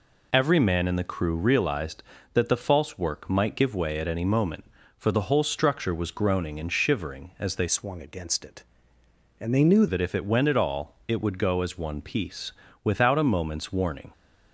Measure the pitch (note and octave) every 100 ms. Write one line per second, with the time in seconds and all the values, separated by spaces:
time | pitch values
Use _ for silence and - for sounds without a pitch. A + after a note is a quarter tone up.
0 | _ _ _ C3 C3+ F3 G#2+ F2+ F2+ F2+
1 | F2+ - F2 E2 G#2 C3 E2+ C#2+ D#2 -
2 | - - _ - A#2+ B2 - D3 D3+ -
3 | E2 D2 - G2 G#2+ - C3+ G#2 D#2+ D#2
4 | D#2+ E2 F2+ A2+ F#2+ D#2 - _ - _
5 | A2 G2+ F#2+ D3 D3+ - D3+ - - E2+
6 | E2+ - G#2 F#2+ D#2+ D2+ E2+ - - B2+
7 | D#2+ C2+ D#2 _ F#2+ - F2 - G#2 F2+
8 | C#2+ F#2 F2 - - - - _ _ _
9 | _ _ _ _ A2+ C3 D#3 G#3 G3+ F2+
10 | F2 F#2+ F#2+ A2+ D3 B2+ D#2+ C#2+ D2 _
11 | - A2+ G#2 F#2 G2 F2+ F2+ - D#2+ D2
12 | - A#2 D#2+ - - - - _ A2 G2+
13 | B2 D3 D3 F#2 D#2+ D2+ - F#2 F2+ C#2
14 | - _ _ _ _